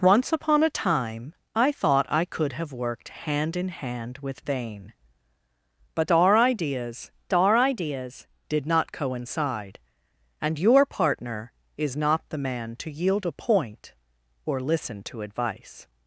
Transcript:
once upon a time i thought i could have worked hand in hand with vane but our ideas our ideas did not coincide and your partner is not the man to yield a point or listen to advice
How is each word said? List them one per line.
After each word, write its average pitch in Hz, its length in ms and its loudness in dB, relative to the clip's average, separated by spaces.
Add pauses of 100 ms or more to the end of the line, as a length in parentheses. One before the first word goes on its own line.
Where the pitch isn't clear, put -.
once 196 320 4
upon 302 300 4
a 320 60 4
time 123 680 -2 (200)
i 254 160 2
thought 143 400 2
i 160 140 2
could 147 300 -2
have 147 180 -6
worked 120 380 -6
hand 156 480 -2
in 180 100 -2
hand 123 520 -6
with 135 220 -6
vane 113 520 -6 (1000)
but 160 160 -2
our 185 280 6
ideas 147 760 -2 (200)
our 196 260 4
ideas 151 680 -2 (220)
did 151 160 0
not 165 260 2
coincide 123 880 -4 (600)
and 156 160 -2
your 247 300 6
partner 120 680 -2 (240)
is 143 180 -2
not 151 340 0
the 151 100 -4
man 123 380 -4
to - 120 -10
yield 185 380 -2
a 160 40 0
point 143 640 -2 (540)
or 139 120 0
listen 127 440 -2
to - 180 -8
advice 107 680 -6 (200)